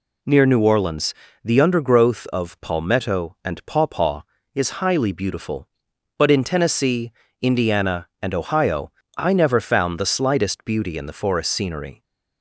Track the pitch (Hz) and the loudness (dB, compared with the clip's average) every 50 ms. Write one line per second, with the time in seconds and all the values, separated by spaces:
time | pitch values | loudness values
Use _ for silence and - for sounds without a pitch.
0 | _ _ _ _ _ 139 143 143 135 135 131 117 107 107 107 107 95 85 78 76 | _ _ _ _ _ 4 4 6 6 6 4 4 6 4 4 4 2 -2 -4 -4
1 | - - - - - - _ _ _ 107 117 123 147 180 180 170 135 123 123 117 | -6 -8 -8 -10 -20 -20 _ _ _ 2 4 4 4 4 2 0 2 4 4 6
2 | 117 123 113 - - - - 92 87 85 - _ - - 87 80 80 90 113 131 | 6 4 2 -4 -8 -6 -6 -6 -6 -6 -10 _ -8 -6 -4 -4 0 0 0 0
3 | - 117 98 92 85 82 _ _ _ 92 87 - _ - - 151 156 - - - | 0 -2 -4 -4 -4 -6 _ _ _ -8 -8 -8 _ -4 -2 -2 -2 -2 0 -2
4 | 85 76 73 73 - _ _ _ _ _ _ 139 131 - - - 185 185 185 160 | 0 0 -2 -6 -14 _ _ _ _ _ _ -4 -4 -4 -4 -4 -2 0 0 2
5 | 120 101 87 87 95 95 95 85 - - 76 67 - _ _ _ _ _ _ _ | 0 -2 -2 -4 -6 -6 -6 -6 -8 -8 -8 -10 -10 _ _ _ _ _ _ _
6 | _ _ _ _ 147 147 147 135 123 - 185 175 170 160 - - 143 131 123 120 | _ _ _ _ 4 4 4 4 4 0 0 0 2 0 0 0 -2 -2 -2 -2
7 | 117 113 _ _ _ _ _ _ - 127 127 120 117 110 107 101 98 95 90 87 | -6 -8 _ _ _ _ _ _ 0 0 2 2 2 2 2 0 0 0 -2 -4
8 | 85 _ _ _ - 95 92 87 78 - 151 156 147 104 80 73 65 - _ _ | -8 _ _ _ -6 -4 -4 -4 -4 -2 -2 0 0 0 -2 -2 -6 -10 _ _
9 | _ _ _ - 147 175 196 185 160 135 123 113 - - 120 104 87 87 87 80 | _ _ _ -4 -2 0 2 2 2 2 2 0 0 2 0 2 2 0 -2 -4
10 | 98 - - - 135 131 143 131 104 92 - _ _ - 110 110 104 92 80 76 | -4 -4 -2 -2 -2 0 0 0 0 -2 -4 _ _ -4 -4 -4 -4 -4 -6 -8
11 | 71 76 - - - 101 92 85 82 - - - 104 90 82 76 71 71 64 _ | -8 -10 -10 -6 -4 -2 -2 -2 -2 -4 -4 -4 -4 -4 -6 -8 -10 -12 -14 _
12 | _ _ _ _ _ _ _ _ | _ _ _ _ _ _ _ _